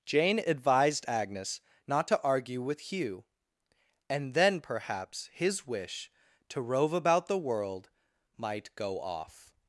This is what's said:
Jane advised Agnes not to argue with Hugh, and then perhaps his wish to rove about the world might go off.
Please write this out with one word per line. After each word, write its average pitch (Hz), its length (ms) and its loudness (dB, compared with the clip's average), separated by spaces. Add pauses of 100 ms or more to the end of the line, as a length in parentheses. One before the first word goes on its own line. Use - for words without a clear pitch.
Jane 180 420 2
advised 143 600 4
Agnes 101 540 -4 (260)
not 143 220 0
to - 140 2
argue 127 400 0
with 139 300 -6
Hugh, 110 340 -6 (840)
and 135 260 -4
then 185 240 4
perhaps 110 720 -6
his 190 320 -2
wish 101 460 -8 (380)
to 143 120 -6
rove 131 320 2
about 175 340 4
the 196 120 0
world 104 500 -4 (480)
might 107 380 -6
go 98 240 -4
off. - 560 -10 (140)